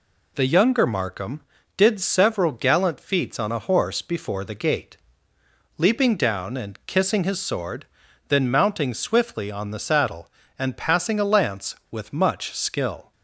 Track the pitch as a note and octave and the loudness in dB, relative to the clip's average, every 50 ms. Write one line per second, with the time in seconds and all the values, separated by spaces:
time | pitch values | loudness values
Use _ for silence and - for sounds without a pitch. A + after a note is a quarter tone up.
0 | _ _ _ _ _ _ _ C#3 C3 C3 D3+ F3+ A3 C4 B3 A#3 F#3+ B2+ G#2+ F#2+ | _ _ _ _ _ _ _ -2 0 4 6 6 6 6 4 4 2 2 2 -2
1 | F#2 F#2 - - G2 G2 C#3 D#3 _ _ _ _ _ _ _ - F#3+ A#3 A3 G3 | -2 -4 -4 -6 -6 -6 -6 -8 _ _ _ _ _ _ _ 4 4 4 4 2
2 | - - - - F#3+ A3+ G#3+ G3+ F3+ D#3+ B2+ A2+ - B2+ C#3+ F3 F#3+ F3+ C#3+ - | -4 -2 2 4 4 4 4 2 0 0 0 0 2 2 2 4 2 0 -2 -4
3 | - - G3 F3+ C3 F#2 - - A2+ G#2+ A#2 A2 - - F#3 E3 F#2+ F#2 - - | -6 -2 -2 -2 -2 -2 -4 -6 -4 -4 -4 -4 0 2 2 2 2 0 -4 -8
4 | - - F3 D#3+ - - G2+ F#2+ G2 F2 G#2+ G#2+ - D#3+ C3 E2+ - _ - _ | -6 -6 -6 -6 -4 -4 -4 -4 -4 -6 -8 -2 0 0 0 0 -4 _ -20 _
5 | _ _ _ _ _ _ _ _ _ _ _ _ _ _ _ - D#3 G3+ A3+ - | _ _ _ _ _ _ _ _ _ _ _ _ _ _ _ 2 2 2 4 4
6 | C4+ B3 G#3+ - - A#2 G#2 F#2+ F2+ G2 B2 C3+ G#2+ G2+ G2+ - _ - - F#3 | 2 2 2 2 0 0 0 -2 -6 -6 -8 -8 -8 -8 -12 -14 _ -2 0 0
7 | F#3+ F#3+ - G3+ E3 F#3 G3 - - - B2 F#2 E2+ F2 G#2 B2+ - _ _ _ | 2 2 0 0 0 0 -2 -4 -4 -4 -4 -4 -4 -6 -8 -8 -12 _ _ _
8 | _ _ _ _ _ _ C#3+ C#3 C3+ B2 B2+ C#3+ F3+ G#3 G3+ - D3+ B2+ A2+ - | _ _ _ _ _ _ 0 2 2 2 2 2 2 2 0 -2 -4 -4 -4 -6
9 | - - - A#3+ A#3 - - A#2 G2+ G2+ G2+ G2+ G#2 G#2 G#2+ G#2 - - D#3 D3+ | -4 0 0 0 0 0 -6 -6 -6 -6 -6 -6 -6 -6 -6 -8 -2 0 2 2
10 | C3+ A2 E2+ E2 E2+ _ _ _ _ _ _ - C3+ C3 A#2+ - - - E3 F3 | 2 0 -4 -10 -14 _ _ _ _ _ _ -6 -6 -6 -4 -4 0 0 0 0
11 | - - G#3+ G#3 G#3 G3+ G#3 G#3 D3+ G#2 G2 G2 - - - _ _ _ - A2 | 0 -2 -2 -2 0 2 4 2 2 2 -2 -6 -10 -12 -12 _ _ _ -10 -10
12 | G#2+ - - D3+ F#3 E3 G2+ - - - - - - - - C#3+ C3+ A2+ E2+ D#2+ | -8 -6 -2 0 0 0 0 -2 -10 -10 -8 -8 -8 -4 -2 -2 -2 -2 -4 -6
13 | - _ _ _ | -14 _ _ _